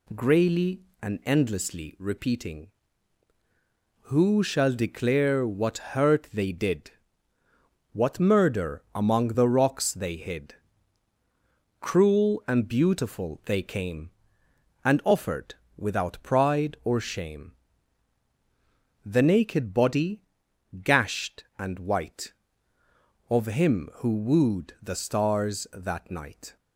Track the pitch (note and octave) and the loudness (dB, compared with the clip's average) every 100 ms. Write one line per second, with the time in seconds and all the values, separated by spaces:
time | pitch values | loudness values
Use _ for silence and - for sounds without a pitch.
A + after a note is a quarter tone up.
0 | _ G#2+ A#2 D#3+ F3 E3+ F3+ F#3 _ _ | _ -4 4 4 4 2 -2 -4 _ _
1 | G#2 G2+ - D3 B2 G2 - E2+ D#2 - | -8 -6 0 2 2 -2 -6 -10 -12 -8
2 | F#2+ G2+ B2+ A#2+ F2+ D#2 D#2+ _ _ _ | -6 -4 -4 -4 -6 -12 -16 _ _ _
3 | _ _ _ _ _ _ _ _ _ _ | _ _ _ _ _ _ _ _ _ _
4 | - C#3 F#3+ G#3 F#3+ D3+ C3+ A#2+ A2+ - | -2 2 4 2 0 0 0 0 -4 -2
5 | B2 C#3 C#3+ C#3 A#2+ G2 A2 - - C3 | 0 2 2 0 -2 -2 -4 -4 -8 0
6 | D3 D3+ - G#2+ G2 F2 G#2 D#2+ - _ | 2 2 0 -4 -4 -2 -2 -2 -8 _
7 | _ _ _ _ _ _ _ _ _ G2+ | _ _ _ _ _ _ _ _ _ -2
8 | B2 - F#3 G#3+ F3 G#2 D#2+ C#2+ _ - | -2 2 4 6 4 0 -4 -8 _ -2
9 | G#2+ A2+ A#2 A2+ A#2+ B2+ C3 - - F#2 | 2 2 2 2 4 4 2 0 -6 -4
10 | F2+ E2 F#2+ E2 C#2+ - _ _ _ _ | -6 -6 -8 -10 -10 -20 _ _ _ _
11 | _ _ _ _ _ _ _ _ - F3 | _ _ _ _ _ _ _ _ 0 4
12 | C#3 G#3 G#3 G#3 - B2 G2+ A#2 F3 F#3+ | 4 4 2 -2 0 0 0 2 2 2
13 | A#2+ - F2 D2 - G2+ F2 G2+ F#2 D#2 | -4 -6 -8 -8 -4 -4 -4 -6 -6 -8
14 | E2 _ _ _ _ _ _ _ B2+ C#3+ | -14 _ _ _ _ _ _ _ 0 2
15 | G3 G#3 - D2 - - _ - G#2 G2+ | 2 2 0 -8 -10 -20 _ -8 -4 -2
16 | F2 - - C3 C#3 D3 D3+ - A#2 A#2+ | -4 -6 0 2 4 2 -2 -4 -2 -2
17 | - - E2 D2+ D#2+ _ _ _ _ _ | -2 -8 -10 -12 -16 _ _ _ _ _
18 | _ _ _ _ _ _ _ _ _ _ | _ _ _ _ _ _ _ _ _ _
19 | G#2 A#2 C#3+ G#3 G#3+ D#3 A2+ G2 B2 C#3 | -2 2 4 4 2 -2 -2 2 2 2
20 | E3+ G#3+ _ _ _ _ _ F#2+ F#2+ C#3 | -2 -6 _ _ _ _ _ -8 2 2
21 | G#2+ - - - _ - F#2+ F#2 F2+ G2+ | 2 -6 -10 -14 _ -8 -8 -6 -2 -2
22 | D#2 - - _ _ _ _ _ _ _ | -2 -12 -18 _ _ _ _ _ _ _
23 | _ _ _ A#2+ A2 A2 F3 G2+ D2 - | _ _ _ -2 -2 0 2 2 -4 -6
24 | A#2+ A2 G#2+ E3 C3 F#2+ D2+ - G2 F2+ | -2 -2 2 4 4 0 -8 -16 -10 -8
25 | - G#2+ G#2+ G#2 G#2 G2+ - G2+ F#2 E2+ | -4 0 0 0 -2 -6 -10 -10 -8 -8
26 | _ F2 D2 - - _ _ | _ -10 -10 -18 -20 _ _